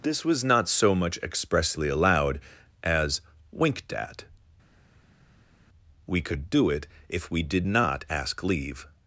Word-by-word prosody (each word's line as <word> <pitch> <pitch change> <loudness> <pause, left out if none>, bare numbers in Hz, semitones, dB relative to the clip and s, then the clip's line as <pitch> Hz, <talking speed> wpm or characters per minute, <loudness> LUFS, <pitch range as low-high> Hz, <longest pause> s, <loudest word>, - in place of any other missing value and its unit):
This 155 0 -2
was 160 -6 +2
not 120 -3 +4
so 100 - +5
much 90 -1 -1
expressly 80 -2 0
allowed, 70 -2 +3 0.4
as 80 -1 +1 0.3
winked - - -1
at. - - -8 1.8
We 90 -2 -1
could 70 +6 -7
do 145 - +4
it 70 0 -4 0.2
if 85 0 -5
we 85 -1 -1
did 90 +4 -1
not 115 +5 +2
ask - - -3
leave. 70 -8 -3
85 Hz, 130 wpm, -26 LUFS, 75-100 Hz, 1.8 s, so